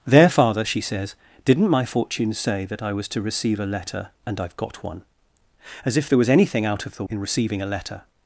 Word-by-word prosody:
'There, 150 +7 +10
father,' 110 -8 +3
she 110 - -1
says, 100 -2 -5 0.3
'didn't 190 +11 +5
my 130 -6 +3
fortune 115 -2 -2
say 100 -3 -3
that 105 +2 -9
I 105 -1 -4
was 100 0 -5
to 110 - -3
receive 110 0 -1
a 105 - -3
letter? 100 -2 -6 0.2
And - - -6
I've - - -7
got - - -8
one.' - - -10 0.8
As - - 0
if 150 -1 0
there 135 - +5
was 120 0 +4
anything 130 - +5
out 105 -1 -3
of - - -12
the 100 - -7
in 105 - -5
receiving 105 0 -2
a - - -4
letter! 100 -2 -7
110 Hz, 225 wpm, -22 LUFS, 100-125 Hz, 0.8 s, There